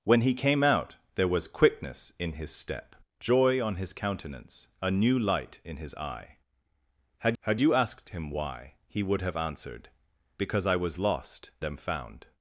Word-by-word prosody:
When 115 Hz, +1 st, +7 dB
he 130 Hz, +2 st, +4 dB
came 140 Hz, +3 st, +3 dB
out 145 Hz, -4 st, +4 dB, 0.2 s
there 95 Hz, -, +3 dB
was 90 Hz, -3 st, +1 dB
quickness -, -, +2 dB
in 85 Hz, -2 st, -3 dB
his 80 Hz, 0 st, -8 dB
step, -, -, -5 dB, 0.2 s
joy 130 Hz, +1 st, +5 dB
on 110 Hz, -3 st, -1 dB
his 95 Hz, 0 st, -4 dB
countenance, 95 Hz, -10 st, -6 dB
a 95 Hz, -, +1 dB
new 115 Hz, +7 st, +4 dB
light 100 Hz, -4 st, -1 dB
in 80 Hz, -3 st, -10 dB
his 75 Hz, -2 st, -9 dB
eye. -, -, -9 dB, 0.8 s
Had 115 Hz, 0 st, +2 dB
had 110 Hz, +2 st, 0 dB
you 155 Hz, +3 st, +6 dB
asked 125 Hz, -2 st, +1 dB
him 80 Hz, -4 st, -7 dB
why, 75 Hz, -3 st, -6 dB
he 105 Hz, -, -2 dB
would 100 Hz, 0 st, +1 dB
have 90 Hz, -2 st, -3 dB
answered: 80 Hz, -3 st, -5 dB, 0.5 s
"Because 100 Hz, 0 st, -1 dB
I 95 Hz, -, +5 dB
was 90 Hz, -3 st, -2 dB
lost, -, -, -2 dB
am -, -, -4 dB
found. -, -, -6 dB
95 Hz, 175 wpm, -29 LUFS, 80-120 Hz, 0.8 s, When